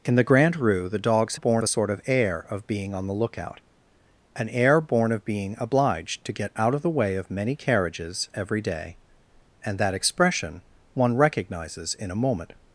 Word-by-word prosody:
In 125 - +2
the 125 - +7
Grand 145 +6 +6
Rue 105 - +1
the 105 - -3
dogs 110 +1 +2
born 115 -1 +1
a - - 0
sort 105 -1 +1
of 100 - -4
air 110 -11 +2
of 105 +1 -8
being 100 -3 -5
on 95 0 -6
the 100 - -4
lookout 115 +2 -5 0.8
an 115 -1 -4
air 130 +7 +5
born 115 -7 +1
of 110 -2 -2
being 105 -1 -5
obliged 135 +3 0
to - - -6
get 105 -1 -6
out 110 +2 +2
of 145 - -2
the 170 - +1
way 105 -11 0
of 95 - -7
many 105 +9 -3
carriages 90 - -1
every 105 +1 -3
day 85 -3 -6 0.7
and 100 -2 -5
that 100 -3 +1
expression 140 - +1 0.3
one 120 -2 +2
recognizes 85 - 0
in 105 -5 -9
a - - -8
moment. 130 +2 -2
110 Hz, 195 wpm, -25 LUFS, 95-125 Hz, 0.8 s, the